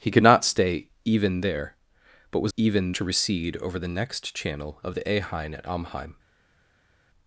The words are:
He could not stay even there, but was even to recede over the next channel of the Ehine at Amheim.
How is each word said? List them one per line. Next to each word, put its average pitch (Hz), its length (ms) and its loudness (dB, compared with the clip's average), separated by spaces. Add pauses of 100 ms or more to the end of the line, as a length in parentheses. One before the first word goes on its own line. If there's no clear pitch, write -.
He - 80 -2
could 101 140 6
not 117 240 8
stay 90 420 0 (160)
even 101 380 2
there, 80 340 -4 (560)
but - 80 -2
was 104 160 -2
even 101 420 2
to - 60 -4
recede 87 540 -2
over 90 220 -6
the 85 80 -6
next 92 480 -8
channel 73 480 -8
of 90 100 -8
the - 80 -6
Ehine 82 560 -4
at - 80 -16
Amheim. 85 480 -8 (1120)